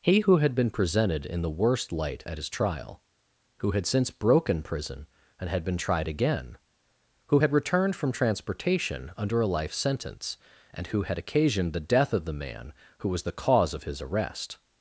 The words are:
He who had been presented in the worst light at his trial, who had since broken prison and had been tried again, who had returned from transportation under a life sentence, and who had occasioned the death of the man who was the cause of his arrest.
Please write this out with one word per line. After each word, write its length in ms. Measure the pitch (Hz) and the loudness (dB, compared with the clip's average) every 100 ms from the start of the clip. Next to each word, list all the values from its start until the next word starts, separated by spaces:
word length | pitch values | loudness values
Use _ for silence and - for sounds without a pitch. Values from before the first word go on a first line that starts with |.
He 180 | - 202 | 6 4
who 180 | 202 180 | 6 6
had 180 | 147 123 | 6 2
been 140 | 120 | 0
presented 560 | - 87 101 107 78 69 | 2 2 4 2 0 -2
in 160 | 85 | -2
the 80 | 82 | -2
worst 420 | 78 117 127 - | 2 2 2 -2
light 320 | 80 76 67 - | -4 -4 -6 -8
at 120 | 78 | -8
his 100 | - | -8
trial, 540 | - 104 76 58 - _ _ _ _ _ _ | -2 0 0 -8 -16 _ _ _ _ _ _
who 140 | 104 | 0
had 140 | 98 92 | 0 0
since 240 | 131 127 | 0 0
broken 520 | - 107 147 - 85 | 0 4 4 4 -2
prison 460 | - 78 - 67 71 _ _ _ | -2 -6 -6 -12 -14 _ _ _
and 120 | 90 | -4
had 120 | 92 | -2
been 140 | 85 90 | -2 -4
tried 320 | - 85 78 | 0 0 0
again, 500 | 78 131 113 62 - _ _ _ _ _ _ _ | 0 0 0 -6 -18 _ _ _ _ _ _ _
who 120 | 147 | 4
had 140 | 123 | 4
returned 440 | 143 - 180 190 | 2 2 0 2
from 180 | 180 139 | 0 -2
transportation 1000 | 120 120 104 - - 135 135 - 65 67 - | 2 2 2 -4 -4 0 0 -2 -6 -8 -6
under 240 | 104 117 | -2 0
a 60 | 110 | 2
life 260 | 82 78 | 0 -2
sentence, 640 | - 139 135 - - - - _ - _ | -4 -2 -2 -6 -10 -12 -12 _ -20 _
and 160 | - 92 | -10 -2
who 140 | 104 | -2
had 140 | - 85 | 0 -4
occasioned 560 | - 147 156 98 87 | -2 2 2 2 -2
the 80 | 82 | -2
death 320 | 76 123 139 | 2 2 4
of 140 | 101 80 | 0 -2
the 60 | |
man 420 | 73 69 57 64 - - _ | -6 -6 -10 -14 -18 -20 _
who 100 | 101 | -2
was 140 | 90 | -2
the 100 | - | -4
cause 400 | - - 123 82 | -4 2 4 4
of 120 | 78 | -2
his 160 | - 71 | -8 -8
arrest. 580 | 65 101 98 - - - _ _ | -4 -4 -4 -8 -14 -14 _ _